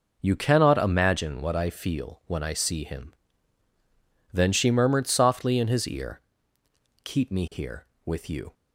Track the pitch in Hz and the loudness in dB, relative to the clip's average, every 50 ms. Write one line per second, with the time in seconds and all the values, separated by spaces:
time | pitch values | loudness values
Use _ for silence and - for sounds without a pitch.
0 | _ _ _ _ - 95 95 - - - 147 156 156 147 147 - 95 101 87 90 | _ _ _ _ 0 0 0 0 2 4 4 6 6 6 6 4 2 2 2 4
1 | 90 95 92 - 85 76 69 62 69 82 82 85 87 87 - - - 90 82 73 | 4 4 2 0 -4 -6 -8 -6 -4 -4 -2 -2 -2 -4 -4 -4 -6 -4 -4 -4
2 | 64 - - _ _ - 87 78 76 78 78 - - - 90 78 73 - 73 67 | -6 -10 -14 _ _ -6 -6 -6 -4 -6 -4 -4 -4 -4 -4 -6 -8 -8 -12 -14
3 | 67 71 _ _ _ _ _ _ _ _ _ _ _ _ _ _ _ _ _ _ | -14 -16 _ _ _ _ _ _ _ _ _ _ _ _ _ _ _ _ _ _
4 | _ _ _ _ _ _ - 90 90 92 95 - - 123 120 123 123 131 139 139 | _ _ _ _ _ _ 0 2 2 2 2 2 2 2 4 4 4 4 2 0
5 | 127 - - - 123 123 127 - - 127 127 123 117 113 123 120 - - - 67 | 0 -2 2 4 4 4 4 0 -2 0 0 0 0 0 0 -2 -2 -4 -6 -8
6 | 65 58 - _ _ _ _ _ _ _ _ _ _ _ _ _ _ _ _ _ | -8 -10 -10 _ _ _ _ _ _ _ _ _ _ _ _ _ _ _ _ _
7 | _ - - 143 127 - 95 92 90 82 - - 71 64 57 - _ _ _ _ | _ -4 -2 -2 -2 0 -2 -4 -4 -4 -6 -8 -8 -8 -10 -14 _ _ _ _
8 | _ 82 82 80 - - 80 67 - - _ _ _ _ | _ -6 -6 -6 -4 -8 -8 -8 -8 -12 _ _ _ _